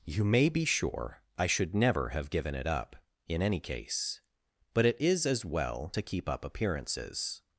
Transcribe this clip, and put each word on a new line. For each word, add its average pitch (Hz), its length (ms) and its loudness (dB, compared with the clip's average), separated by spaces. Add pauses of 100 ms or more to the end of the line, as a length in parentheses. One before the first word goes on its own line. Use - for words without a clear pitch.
You 82 180 0
may 120 260 6
be 160 160 0
sure 60 560 -2 (160)
I 87 80 2
should 90 300 0
never 101 340 4
have 73 220 -2
given 73 240 0
it 65 100 -4
up, 73 300 -2 (320)
in 82 140 0
any 98 180 2
case, - 640 -6 (520)
but 117 120 4
it 117 140 2
is 165 280 2
as 127 180 0
well 71 460 -2
to 104 100 -2
keep - 280 -4
up 65 140 -4
appearances. - 960 -4 (160)